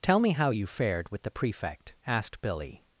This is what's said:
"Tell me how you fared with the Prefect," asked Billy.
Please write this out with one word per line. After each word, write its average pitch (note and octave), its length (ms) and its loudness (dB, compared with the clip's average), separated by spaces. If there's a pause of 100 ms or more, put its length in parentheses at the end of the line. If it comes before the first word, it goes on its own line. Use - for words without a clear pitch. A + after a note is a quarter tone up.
"Tell F#3+ 180 6
me A#3 120 4
how D3 180 2
you A2 160 0
fared F#2 440 0
with G#2 120 -8
the - 100 -6
Prefect," - 600 -4 (140)
asked A2+ 340 -4
Billy. D#2 420 -6 (160)